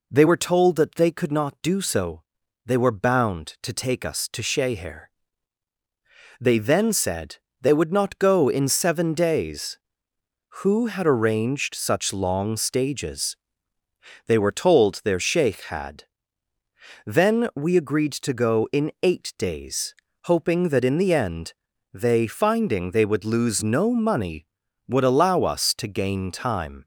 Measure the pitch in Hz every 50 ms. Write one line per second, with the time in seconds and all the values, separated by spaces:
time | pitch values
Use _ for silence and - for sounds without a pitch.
0 | _ _ 110 131 156 165 175 - - - 175 180 180 180 165 151 151 - _ -
1 | 170 170 160 - 180 147 143 151 151 139 - _ - 151 185 196 185 - - 104
2 | 92 85 80 80 _ _ _ _ _ _ _ _ _ 110 127 123 120 127 110 92
3 | - 127 127 127 120 107 92 80 76 - - _ - - - - - 123 127 -
4 | - 82 71 - - - - - 107 - - 151 135 127 120 85 90 82 76 78
5 | - _ _ _ _ _ _ _ _ _ _ _ _ _ _ _ _ _ _ _
6 | _ _ _ - - - - _ 120 127 117 110 104 110 151 190 220 226 202 -
7 | - 101 85 82 80 76 - _ _ _ _ _ 123 139 151 151 170 156 185 202
8 | 202 196 - _ 196 190 190 185 147 120 - 135 139 131 - - - 175 160 165
9 | 170 165 160 143 170 165 160 123 85 78 76 71 - - - _ _ _ _ _
10 | _ _ _ _ _ _ _ _ _ _ - - - 190 208 226 240 220 185 190
11 | 180 160 135 113 110 110 110 110 110 123 139 139 - - - - - - 110 98
12 | - - - 98 95 90 92 95 101 107 110 107 - - - 127 131 139 143 -
13 | - 78 69 69 - - - _ _ _ _ _ _ _ _ _ _ _ _ _
14 | _ - - - _ - 117 110 101 101 - - - 185 175 135 110 98 87 -
15 | _ 107 95 90 - - - 180 147 110 90 - - - 87 76 71 69 76 -
16 | _ _ _ _ _ _ _ _ _ _ _ _ _ _ _ _ - - - -
17 | _ - 104 147 180 208 220 233 240 220 _ 143 143 175 180 180 147 123 - 156
18 | 151 147 - - - 147 131 110 120 113 113 113 113 - - 143 147 156 _ _
19 | - 185 180 - - - - - 107 92 80 71 69 65 - - - - _ _
20 | _ _ _ _ _ - 175 165 _ - 170 175 180 170 143 127 120 127 135 165
21 | 202 190 170 147 110 87 82 82 82 - _ _ _ _ _ _ _ _ - 95
22 | 107 120 117 117 117 107 - - 214 208 226 233 226 190 107 92 87 92 90 113
23 | 110 101 107 104 107 110 113 117 120 120 104 98 110 107 113 143 202 233 247 233
24 | 220 226 208 135 98 87 80 78 _ _ _ _ _ _ _ _ _ - 117 135
25 | 131 127 127 143 170 190 185 160 107 82 73 - - - - - - 107 92 107
26 | 98 98 98 95 95 92 87 - - 127 110 92 80 71 69 67 -